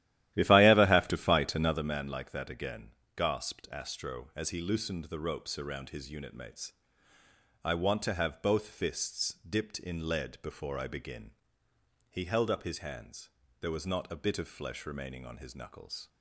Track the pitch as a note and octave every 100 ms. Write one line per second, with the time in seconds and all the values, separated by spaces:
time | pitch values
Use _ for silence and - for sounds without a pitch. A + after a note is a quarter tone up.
0 | _ _ _ - F2 G2+ G#2+ G#2 G2 F#2
1 | - E2+ - E2 C#2 D#2+ D#2+ D#2 D2+ D2
2 | C#2 C2+ C2 - C2 B1 C2+ A1+ G#1+ _
3 | _ - E2 C2 - - - C#2+ C2+ -
4 | C#2+ B1 C#2 - D#2+ F2 E2+ G#2+ - F2+
5 | D2+ D#2+ E2 D2 - - C#2+ C#2 C2+ D2+
6 | C2+ D2+ C2+ A#1 A#1 - - _ _ _
7 | _ - _ _ _ _ - E2+ F#2+ G#2+
8 | - F2 E2 - G2+ G#2+ - - E2 -
9 | - - - - F2 G#2 G#2+ - F2+ E2+
10 | D#2+ D#2+ B1 - D#2 - D2 C2+ C2 C2+
11 | C2+ A#1+ A1 _ _ _ _ _ _ _
12 | _ - F2 A2+ A2 F#2+ F#2+ D#2 D2+ B1
13 | A1+ - - _ _ _ F2 D#2+ E2 F#2
14 | - D#2+ G#2 F#2+ E2 - C#2 - D2 C#2+
15 | C2+ B1+ B1 A#1+ C2 B1 A#1 - - -
16 | - _